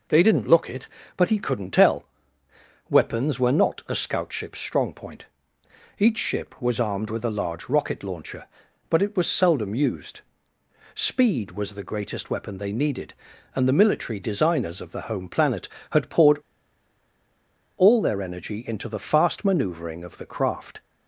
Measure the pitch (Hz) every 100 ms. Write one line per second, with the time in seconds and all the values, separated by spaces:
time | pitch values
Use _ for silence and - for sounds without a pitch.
0 | _ 156 185 160 110 160 - 127 - -
1 | - - 180 214 - 117 95 - 180 71
2 | _ _ _ _ _ _ _ _ _ 139
3 | - 117 143 120 123 151 190 - - -
4 | - 82 85 - - - - 143 117 -
5 | 92 78 - _ _ _ _ - - _
6 | 220 214 - 98 76 - 120 120 110 101
7 | 104 113 113 104 87 85 - 143 - -
8 | 98 85 - 80 - _ _ _ _ 160
9 | 202 190 165 - 180 143 98 117 143 80
10 | - - _ _ _ _ _ _ - -
11 | - - 247 139 98 92 101 101 90 107
12 | 101 110 - 107 - 95 101 107 151 110
13 | 78 - - - _ - 127 143 214 151
14 | - 107 110 101 156 165 87 87 87 -
15 | - 104 90 - 147 98 - - - 151
16 | 127 - 151 147 _ _ _ _ _ _
17 | _ _ _ _ _ _ _ - 190 240
18 | 156 101 92 87 - 107 120 110 107 104
19 | - 156 - - 190 185 98 82 85 82
20 | 85 - 90 - 135 - - - _ _